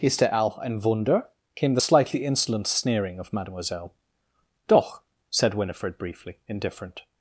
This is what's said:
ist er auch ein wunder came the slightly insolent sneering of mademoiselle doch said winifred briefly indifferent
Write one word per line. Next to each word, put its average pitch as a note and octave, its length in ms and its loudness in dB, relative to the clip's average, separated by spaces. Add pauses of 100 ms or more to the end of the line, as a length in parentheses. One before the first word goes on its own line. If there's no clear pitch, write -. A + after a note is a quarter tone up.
ist C3 220 2
er A2 180 2
auch G#2+ 160 0
ein A2+ 260 -6
wunder A2+ 460 2 (260)
came C#3 200 2
the B2+ 60 4
slightly C#3 440 4
insolent A#2+ 460 -2
sneering G2+ 500 -2
of F2+ 140 -10
mademoiselle F2+ 580 -6 (760)
doch - 340 4 (260)
said A2 260 2
winifred F#2 440 -4
briefly F2 480 -10
indifferent G2 600 -8 (140)